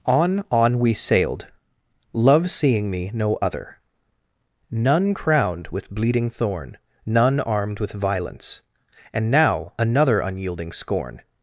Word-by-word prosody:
On, 175 +10 +2
on 120 +1 +3
we 120 -2 +2
sailed, - - +2 0.7
Love 140 +9 +4
seeing 115 - +1
me, 90 0 -5
no 110 -2 0
other: - - -5 0.9
None 140 - +2
crowned 145 - 0
with 95 - -7
bleeding 120 +3 0
thorn, 100 - -5 0.3
None 120 +5 +3
armed 105 -1 -3
with 105 - -3
violence, 100 -3 -4 0.5
and 110 0 -2
now 155 +5 +3
another 115 0 +3
Unyielding 90 -3 -6
Scorn. - - -4
115 Hz, 120 wpm, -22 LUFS, 100-130 Hz, 0.9 s, Love